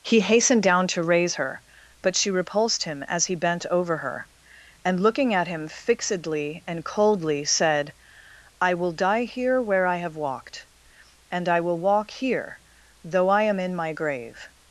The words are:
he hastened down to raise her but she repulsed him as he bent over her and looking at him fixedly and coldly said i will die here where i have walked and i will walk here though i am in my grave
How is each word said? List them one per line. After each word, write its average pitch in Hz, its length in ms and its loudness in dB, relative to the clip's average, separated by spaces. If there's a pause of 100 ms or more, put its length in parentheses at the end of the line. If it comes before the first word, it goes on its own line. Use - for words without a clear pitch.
he 226 180 6
hastened 220 420 4
down 185 240 4
to 175 160 -2
raise 170 320 2
her 135 260 -6 (400)
but 185 140 0
she - 160 0
repulsed 202 540 0
him 143 180 -8
as 170 240 -2
he 185 80 -2
bent 170 320 -2
over 175 300 0
her 131 300 -8 (560)
and 185 160 0
looking 226 320 2
at 180 160 2
him 160 200 -6
fixedly 160 1000 -4
and 170 180 -8
coldly 165 640 2
said 147 480 0 (680)
i 180 140 2
will 175 200 -2
die 202 320 0
here 254 360 0
where 190 240 2
i 180 120 0
have 175 180 -8
walked 139 500 -8 (640)
and 180 180 -2
i 170 120 4
will 170 180 0
walk 202 320 0
here - 520 -4 (420)
though 185 260 0
i 208 140 4
am 208 160 0
in 185 160 -4
my 160 180 -4
grave 135 560 -6 (200)